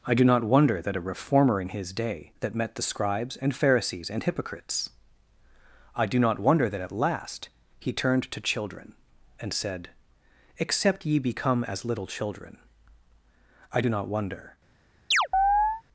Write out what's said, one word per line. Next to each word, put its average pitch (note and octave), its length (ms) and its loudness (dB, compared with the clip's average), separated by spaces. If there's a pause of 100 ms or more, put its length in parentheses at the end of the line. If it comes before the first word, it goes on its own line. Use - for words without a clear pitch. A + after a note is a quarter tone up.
I B2 100 2
do B2 100 8
not B2 180 6
wonder A#2 380 4
that F#2+ 140 -2
a F#2 60 -2
reformer G#2 600 2
in F#2 80 -4
His F#2+ 240 -6
day G#2+ 460 -6
that A2 160 -4
met A2+ 180 -2
the - 80 -6
Scribes G#2+ 560 -2
and C3+ 180 0
Pharisees A2+ 540 2
and G#2+ 140 -4
hypocrites, - 640 -4 (1040)
I A#2 120 0
do A2+ 100 0
not A#2+ 220 2
wonder A#2+ 320 4
that F#2+ 100 -6
at F#2 100 -8
last B2+ 580 -4 (300)
He A#2+ 140 -4
turned C3 380 0
to A#2+ 100 -10
children F#2+ 540 -6 (440)
and G#2 140 -6
said: F#2 360 -6 (680)
"Except - 480 0
ye D3+ 140 2
become B2+ 460 0
as G#2 200 -8
little G#2+ 220 -4
children," - 500 -8 (1120)
I B2 100 2
do B2+ 100 2
not G#2 180 -2
wonder. G2+ 480 -6 (1400)